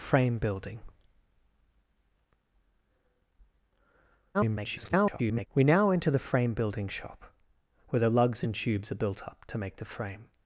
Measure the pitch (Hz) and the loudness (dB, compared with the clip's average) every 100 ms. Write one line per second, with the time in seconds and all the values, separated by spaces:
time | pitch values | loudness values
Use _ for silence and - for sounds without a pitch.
0 | - 139 127 117 110 95 - 113 - _ | 2 2 4 2 -2 -2 -8 -14 -16 _
1 | _ _ _ _ _ _ _ _ _ _ | _ _ _ _ _ _ _ _ _ _
2 | _ _ _ _ _ _ _ _ _ _ | _ _ _ _ _ _ _ _ _ _
3 | _ _ _ _ - _ _ _ _ _ | _ _ _ _ -20 _ _ _ _ _
4 | _ _ _ 196 110 107 101 - - 180 | _ _ _ 0 0 0 -4 -8 0 2
5 | 202 - 113 117 - 139 135 175 208 180 | 2 0 0 0 0 2 4 4 4 2
6 | 151 135 - 131 120 110 107 101 98 - | 2 0 2 2 2 0 -2 -2 -6 -8
7 | - - - _ _ _ _ _ - 123 | -12 -16 -20 _ _ _ _ _ -2 2
8 | 113 117 123 117 117 104 127 104 101 104 | 4 4 4 2 -4 -2 0 -2 -2 -4
9 | 107 95 - - - 113 95 - 107 - | -2 -4 -10 -16 -10 -6 -6 -8 -12 -8
10 | 101 98 113 _ | -8 -10 -18 _